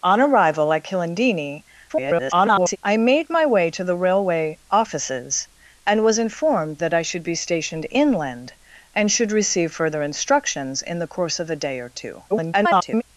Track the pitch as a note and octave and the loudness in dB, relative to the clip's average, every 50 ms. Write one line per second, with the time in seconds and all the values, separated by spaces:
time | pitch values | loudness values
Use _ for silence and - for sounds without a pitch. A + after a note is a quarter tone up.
0 | - F3+ G3 A3 C4+ D4 C4+ A3 F#3 D#3+ D3 D#3 D3+ D3+ D#3 D#3 - - F#3+ F#3 | 4 4 4 4 4 4 6 6 6 4 4 2 2 2 2 0 -2 -4 -4 -4
1 | E3+ E3+ E3+ F#3+ B3 C4 G#3 E3 D3 C#3+ C#3+ D#3 _ _ - - - _ - - | -2 -2 -2 0 0 2 0 0 -4 -8 -10 -12 _ _ -20 -20 -14 _ -4 -4
2 | C3 C#3 E3+ E3+ E3 C3+ E3+ F3 G3 A3 G#3 F#3+ F3+ F3 G3+ - - G3+ G#3 A3 | 0 0 0 0 0 2 2 2 4 4 4 2 2 0 -2 -4 -2 0 0 2
3 | A3+ B3 C4+ D#4 D#4+ - E4 E4 D#4 D4 A#3 F#3+ E3+ E3 D#3 - F3+ F3+ F3 F3 | 4 4 2 2 0 0 0 2 2 4 4 2 2 0 -2 -4 -2 -2 -2 0
4 | F#3 F#3 F#3 G3 G3+ F#3 E3+ E3 D#3+ D#3 D#3 - _ _ G3+ G#3 A3 - - - | 2 2 2 2 2 0 0 0 -2 -4 -6 -10 _ _ 2 2 2 0 -4 -8
5 | - - C3 B2 B2+ C#3 - - - - _ _ - - - _ _ G3+ G#3+ A3 | -6 -6 -6 -8 -6 -6 -6 -8 -8 -10 _ _ -20 -20 -20 _ _ 0 2 4
6 | A3 A3 G#3+ A3 A#3 A3 - - D4+ D#4 C4+ F#3 D#3 D#3 D3+ C#3+ E3+ E3 E3+ E3 | 4 2 2 2 -2 -4 -4 -2 0 0 2 0 -2 -4 -6 -4 -2 0 0 0
7 | E3 - - F3 D#3+ E3+ E3+ D#3+ - - F3 E3 D3+ - E3+ D#3+ D#3 - - C4 | 0 -2 -8 -6 -6 -6 -6 -6 -2 -2 -2 -2 -2 -4 -6 -8 -8 -2 0 2
8 | D4 D4 A#3 E3+ D3 C3 B2 A#2+ B2+ A#2+ - _ _ - - - - _ _ G#3 | 4 4 2 2 -2 -4 -6 -10 -14 -18 -20 _ _ -20 -20 -20 -20 _ _ 0
9 | G#3 G#3 - - A#3 G#3 G#3+ G#3+ G3+ - - F3+ E3+ D#3+ - - E3 D#3+ D#3 D3+ | 0 0 2 0 0 2 2 0 0 2 0 0 0 -2 -2 -2 -2 -2 0 -2
10 | D3 D3 D3 - - - C#4 C#4+ - - - D3+ C#3 C3 C3+ - - - E3+ E3+ | -4 -4 -4 -6 0 2 2 2 2 -2 -6 -6 -6 -6 -6 -8 -6 -6 -6 -6
11 | E3+ - - - F3+ D#3+ - - E3+ D#3+ E3 D3 D#3 C#3+ C3+ B2+ A#2+ B2 _ - | -6 -6 -4 -4 -4 -4 -4 -6 -4 -6 -6 -4 -4 -6 -6 -6 -8 -10 _ -12
12 | - A2 - - - _ G3+ G#3+ D#3+ E3 F3 G3 G#3 C#4 G3+ F#3 - - - A3+ | -12 -12 -14 -14 -6 _ -2 -2 -2 0 0 2 2 4 4 2 2 2 -2 -4
13 | - _ _ | -4 _ _